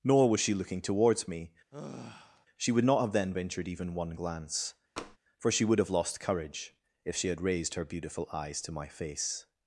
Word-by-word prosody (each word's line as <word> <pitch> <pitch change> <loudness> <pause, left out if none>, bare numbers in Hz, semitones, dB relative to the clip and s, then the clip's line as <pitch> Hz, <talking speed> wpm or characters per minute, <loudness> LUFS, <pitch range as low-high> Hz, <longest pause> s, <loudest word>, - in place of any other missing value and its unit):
Nor 135 -1 +8
was 110 -2 +4
she 110 0 +4
looking 95 -1 -4
towards 110 +4 +4
me, 85 -2 -9 1.0
she - - +1
would 120 0 +4
not 135 +1 +6
have 120 -4 0
then 95 -3 +1
ventured 90 0 -4
even 90 -1 -6
one 85 -1 -5
glance, 80 -2 -4 0.6
for 115 - +2
she 115 +1 +5
would 110 0 +4
have - - +3
lost 85 -2 0
courage, 80 -7 -4 0.3
if - - -5
she 95 - +1
had 85 -2 -3
raised 90 -4 0
her 85 - -3
beautiful 85 +2 -7
eyes 75 -2 -5
to - - -8
my 75 -2 -8
face. 75 -1 -4
90 Hz, 190 wpm, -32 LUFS, 85-105 Hz, 1.0 s, Nor